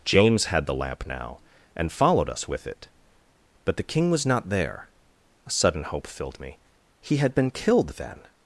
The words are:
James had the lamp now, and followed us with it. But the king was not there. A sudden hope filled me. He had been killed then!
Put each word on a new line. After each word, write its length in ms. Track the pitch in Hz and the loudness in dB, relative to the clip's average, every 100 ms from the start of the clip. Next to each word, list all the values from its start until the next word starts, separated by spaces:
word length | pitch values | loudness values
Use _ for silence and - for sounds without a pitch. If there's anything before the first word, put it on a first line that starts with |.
James 400 | - 95 110 113 | 4 6 6 4
had 200 | - 82 | 2 0
the 80 | 71 | 0
lamp 320 | 65 67 64 - | -4 -4 -6 -10
now, 340 | 65 60 65 - _ _ | -8 -10 -14 -20 _ _
and 160 | - 82 | -4 -4
followed 380 | - 147 160 - | 2 2 4 0
us 180 | 60 - | -6 -8
with 200 | 69 - | -8 -8
it. 220 | - - _ _ _ _ _ _ _ | -14 -18 _ _ _ _ _ _ _
But 120 | - 92 | -4 -4
the 60 | |
king 280 | - 156 175 | -2 0 2
was 160 | 170 131 | 2 2
not 220 | 123 92 | 0 0
there. 400 | 98 69 50 - _ _ _ _ _ - | -2 -2 -6 -16 _ _ _ _ _ -6
A 40 | |
sudden 320 | - 95 80 | 2 2 2
hope 240 | - 76 - | -6 -8 -8
filled 320 | - 67 - | -10 -10 -10
me. 200 | 67 - _ _ _ _ | -16 -16 _ _ _ _
He 160 | - 143 | -2 0
had 180 | 139 | 2
been 160 | 139 131 | 2 0
killed 440 | - - 240 65 - | 0 2 2 2 -6
then! 220 | 62 - - _ | -12 -14 -20 _